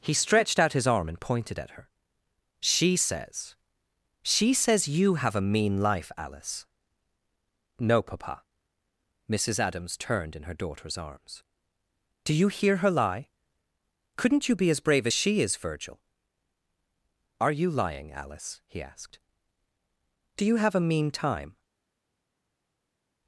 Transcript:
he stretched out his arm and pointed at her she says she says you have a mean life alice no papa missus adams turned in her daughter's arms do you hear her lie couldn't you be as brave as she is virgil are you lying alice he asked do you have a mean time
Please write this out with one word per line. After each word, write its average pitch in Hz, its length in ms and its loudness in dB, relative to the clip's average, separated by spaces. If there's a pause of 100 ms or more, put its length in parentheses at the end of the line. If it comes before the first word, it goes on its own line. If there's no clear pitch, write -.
he 156 120 -4
stretched - 440 2
out 165 160 4
his 123 140 2
arm 104 200 2
and 82 120 -8
pointed - 400 -4
at 67 120 -12
her - 180 -20 (680)
she 180 380 2
says - 580 -4 (680)
she 240 300 2
says 220 340 2
you 175 280 4
have 120 200 -2
a 98 120 2
mean 104 320 2
life 101 380 0
alice 71 480 -12 (1120)
no 117 240 4
papa - 420 -12 (840)
missus 107 320 -2
adams 90 360 -4
turned 85 400 -4
in 78 140 -10
her 87 60 -8
daughter's 80 420 -8
arms 76 460 -14 (800)
do 156 100 0
you 175 140 4
hear 196 300 2
her 196 120 2
lie 120 400 0 (880)
couldn't 285 340 2
you 240 60 4
be 180 160 2
as 147 80 0
brave 139 260 2
as 117 80 2
she 202 300 0
is 104 160 0
virgil - 440 -10 (1400)
are 147 120 2
you 165 160 0
lying 78 440 -4
alice 71 540 -14
he 85 140 -10
asked - 380 -16 (1160)
do 202 80 0
you 233 120 4
have 214 200 2
a 170 140 2
mean 151 200 2
time 87 480 -6 (1700)